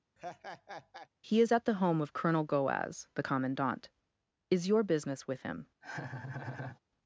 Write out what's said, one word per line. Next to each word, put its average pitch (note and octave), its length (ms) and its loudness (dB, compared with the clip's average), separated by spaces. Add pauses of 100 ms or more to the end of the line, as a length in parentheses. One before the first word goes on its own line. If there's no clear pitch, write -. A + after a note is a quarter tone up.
(1200)
"He G#3+ 160 4
is A#3 100 6
at A#3 140 4
the G3 160 0
home E3 220 4
of D3 100 -6
Colonel E3 300 2
Goaz, - 720 -2
the C#3+ 80 -2
commandant. C3 720 -2 (580)
is F#3 200 2
your G#3+ 140 6
business D3+ 440 -2
with C3 160 -4
him?" - 260 -8 (1400)